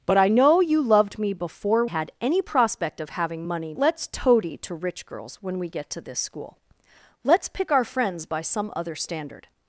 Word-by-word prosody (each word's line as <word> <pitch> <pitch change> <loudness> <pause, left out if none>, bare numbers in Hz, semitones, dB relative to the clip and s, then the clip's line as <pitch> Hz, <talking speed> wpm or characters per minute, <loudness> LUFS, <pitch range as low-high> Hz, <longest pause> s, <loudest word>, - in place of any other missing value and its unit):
"But 195 - +3
I 195 0 +7
know 280 - +7
you 310 -3 +3
loved 215 -5 +4
me 205 -2 -1
before 205 +6 0
had 160 -9 -4
any 325 +11 +1
prospect 225 - 0
of 155 - -7
having 165 -1 -4
money, 165 -2 -5
Let's 320 +3 +1
toady 230 - +2
to 175 - -8
rich 180 +2 -6
girls - - -12
when 185 -1 -5
we 175 -1 -5
get 145 - -8
to - - -6
this - - -8
school. - - -6 0.6
Let's 340 +7 +4
pick 380 -4 -5
our 265 -4 +5
friends 195 -10 -2
by 160 -1 -4
some 210 +5 -3
other 170 -2 -5
standard." 155 -2 -7
200 Hz, 200 wpm, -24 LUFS, 165-250 Hz, 0.6 s, I